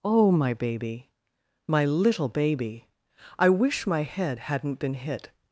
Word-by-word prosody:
Oh, 215 0 +5
my 145 -8 +3
baby! 115 0 -6 0.6
my 150 -2 +3
little 165 +2 +2
baby! 125 -4 -2 0.5
I 185 +1 +6
wish 245 +10 +2
my 160 -6 0
head 150 -5 -4
hadn't 140 +1 -4
been 135 -2 -3
hit 135 +1 -7
145 Hz, 140 wpm, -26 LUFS, 125-185 Hz, 0.6 s, I